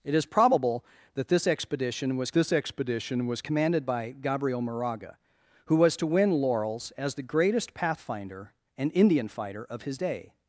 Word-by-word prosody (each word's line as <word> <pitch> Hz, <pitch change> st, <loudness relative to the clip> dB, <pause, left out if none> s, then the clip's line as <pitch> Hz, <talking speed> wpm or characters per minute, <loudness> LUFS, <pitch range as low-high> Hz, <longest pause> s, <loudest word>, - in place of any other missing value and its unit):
It 145 Hz, -, -2 dB
is 160 Hz, -2 st, +3 dB
probable 145 Hz, -, +4 dB, 0.3 s
that 135 Hz, -2 st, -4 dB
this 175 Hz, 0 st, +3 dB
expedition 135 Hz, -, -1 dB
was 130 Hz, -1 st, -3 dB
this 165 Hz, 0 st, +3 dB
expedition 125 Hz, -5 st, -2 dB
was 120 Hz, -1 st, -3 dB
commanded 155 Hz, +1 st, +1 dB
by 120 Hz, -3 st, -3 dB
Gabriel 135 Hz, -2 st, -2 dB
Moraga, 115 Hz, -3 st, -5 dB, 0.5 s
who 160 Hz, -, +3 dB
was 165 Hz, 0 st, +6 dB
to 165 Hz, -, -1 dB
win 190 Hz, +5 st, +4 dB
laurels 120 Hz, -7 st, -1 dB
as 140 Hz, +1 st, -5 dB
the 140 Hz, -, -8 dB
greatest 170 Hz, -, +1 dB
pathfinder 100 Hz, -, -6 dB, 0.2 s
and 145 Hz, +3 st, -1 dB
Indian 175 Hz, -, +5 dB
fighter 105 Hz, +2 st, -9 dB
of 120 Hz, -, -11 dB
his 140 Hz, -2 st, -6 dB
day. 180 Hz, +5 st, -5 dB
135 Hz, 165 wpm, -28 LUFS, 120-160 Hz, 0.5 s, was